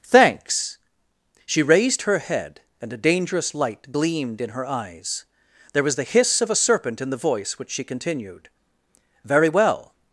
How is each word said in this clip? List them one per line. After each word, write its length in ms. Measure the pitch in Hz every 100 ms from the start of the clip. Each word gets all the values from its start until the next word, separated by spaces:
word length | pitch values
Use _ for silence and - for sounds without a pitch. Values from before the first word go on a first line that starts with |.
Thanks!" 760 | - 254 196 90 - - - - _ _ _ _ _ _
She 160 | - 160
raised 420 | 143 170 254 -
her 140 | - 190
head, 440 | - 139 73 - _ _
and 100 | 117
a 60 | 117
dangerous 560 | 156 180 175 180 -
light 400 | 147 131 104 -
gleamed 500 | 147 160 160 127 110
in 100 | 117
her 140 | 120
eyes. 600 | 131 131 101 85 - - _ _ _ _ -
There 100 | 143
was 140 | 143 139
the 60 |
hiss 380 | 131 226 247 -
of 80 | 214
a 60 |
serpent 460 | 214 - 226 123 113
in 80 | 135
the 80 | 131
voice 420 | 165 110 95 -
which 120 | 127
she 120 | -
continued: 680 | 127 127 170 151 98 87 - _ _ _ _ _ _ _
"Very 240 | 110 143 160
well! 460 | 170 214 104 - _ _